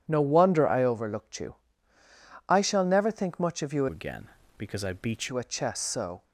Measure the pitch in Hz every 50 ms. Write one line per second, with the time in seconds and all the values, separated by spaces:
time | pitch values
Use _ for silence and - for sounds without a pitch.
0 | _ - 156 151 147 139 147 165 180 190 180 156 143 - 95 127 127 123 117 107
1 | 117 107 104 107 _ _ - - 82 - - _ _ _ _ _ _ _ _ _
2 | _ _ - - - - - - _ - 175 196 196 - - 196 185 180 185 196
3 | 202 226 202 - 202 180 - - 175 170 - - 156 139 151 143 135 131 - -
4 | - - 64 53 - - - _ _ _ _ - 110 - - 101 98 95 92 92
5 | - 117 113 - - - 135 123 117 _ - - 147 120 104 - - - - 135
6 | 104 87 90 95 _ _